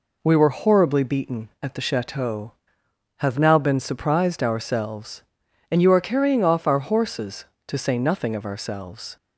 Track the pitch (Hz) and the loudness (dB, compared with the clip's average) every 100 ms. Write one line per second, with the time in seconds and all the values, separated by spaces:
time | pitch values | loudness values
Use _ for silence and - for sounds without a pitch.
0 | _ _ 160 160 151 - 214 208 165 143 | _ _ 2 6 4 4 4 4 4 2
1 | 131 139 - 120 110 _ 139 - - 131 | 0 -2 -2 -8 -8 _ -8 -6 -2 -2
2 | 120 135 123 107 107 _ _ _ _ _ | -4 -6 -4 -4 -8 _ _ _ _ _
3 | _ _ 143 123 156 160 139 135 - 135 | _ _ -4 2 4 4 4 -2 -2 -6
4 | 151 156 180 165 120 113 - 117 107 107 | -2 0 0 -2 -2 -2 -4 -4 -4 -10
5 | 110 - _ _ _ _ _ 175 185 185 | -14 -20 _ _ _ _ _ 2 4 4
6 | 180 254 277 262 175 165 160 139 135 220 | 2 0 2 2 2 2 2 0 0 -2
7 | 220 - 104 - - _ - 139 - 123 | -2 -6 -10 -12 -20 _ -10 -6 -2 0
8 | 135 190 117 107 104 101 - 101 92 - | 0 -2 -4 -4 -6 -8 -8 -8 -10 -14
9 | - - _ | -18 -20 _